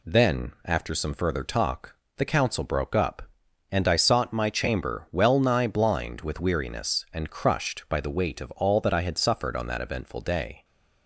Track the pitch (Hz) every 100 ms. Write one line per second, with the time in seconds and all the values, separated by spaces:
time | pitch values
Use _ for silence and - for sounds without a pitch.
0 | - 101 113 67 60 - - 82 - 80
1 | 76 73 85 69 65 117 80 64 - _
2 | _ - 139 156 127 - 76 69 67 107
3 | 82 - - _ _ _ _ 98 90 85
4 | - 123 120 113 110 - - 104 65 55
5 | - 82 113 135 131 123 120 104 110 80
6 | 58 58 78 78 90 85 62 57 - -
7 | - 82 78 - 131 - - - - 76
8 | 73 73 90 - 65 - 95 107 104 87
9 | 90 80 - - 64 60 60 60 62 65
10 | - 60 69 85 57 - _ _ _ _